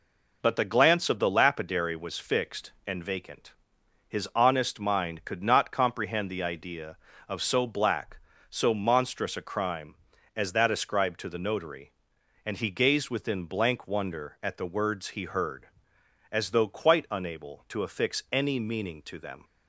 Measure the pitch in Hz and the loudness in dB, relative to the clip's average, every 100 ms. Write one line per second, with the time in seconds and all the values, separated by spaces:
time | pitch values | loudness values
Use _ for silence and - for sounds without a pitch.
0 | _ _ _ _ 120 113 104 117 147 170 | _ _ _ _ 0 2 2 6 6 6
1 | - 110 104 101 135 - 87 90 85 82 | 2 2 4 6 4 2 -2 0 0 -4
2 | 85 - - 104 85 - - _ - 90 | -8 -10 -2 -2 -2 -10 -14 _ -8 -6
3 | 85 95 - 73 - _ _ _ _ _ | -4 -6 -6 -20 -20 _ _ _ _ _
4 | _ 107 95 117 123 131 123 - 104 98 | _ -4 -2 4 6 4 -2 -2 0 0
5 | 87 82 - 90 101 131 - - 127 120 | 0 -6 -10 -6 2 2 2 0 0 0
6 | 101 110 98 92 87 85 90 82 78 78 | -6 -4 -4 -4 -4 -4 -8 -10 -10 -14
7 | _ - - 95 - 127 123 104 104 80 | _ -20 -10 -4 0 0 0 2 2 2
8 | - - _ _ _ - 123 110 104 123 | -4 -20 _ _ _ 0 2 2 4 4
9 | 127 - 101 - - - 92 82 76 76 | 4 -4 -4 -4 -6 -4 -2 -4 -10 -20
10 | _ _ _ 113 98 104 113 104 - 101 | _ _ _ -4 0 4 4 2 0 2
11 | 95 85 92 87 95 107 82 69 69 _ | 0 -2 -8 -6 -2 -4 -6 -14 -18 _
12 | _ _ _ _ 107 101 113 90 127 147 | _ _ _ _ -8 -4 -4 2 2 2
13 | - 113 - 98 85 95 117 120 - 101 | -2 -4 -2 -4 -4 0 0 0 -4 -4
14 | 95 82 73 - 101 - 92 98 107 104 | -2 -6 -10 -8 -8 -6 -4 -2 -2 -2
15 | - - 90 95 80 67 - _ _ _ | -8 -8 -4 -2 -2 -6 -18 _ _ _
16 | _ _ _ 110 107 117 110 - 156 170 | _ _ _ -4 0 2 0 2 4 4
17 | - 101 90 80 73 71 _ 110 92 - | 2 -4 -4 -8 -12 -14 _ -4 -4 -2
18 | 113 - - 135 143 131 110 113 95 76 | -2 -2 -4 -2 0 -2 -4 -4 -6 -10
19 | - 85 76 67 - _ | -14 -12 -12 -14 -20 _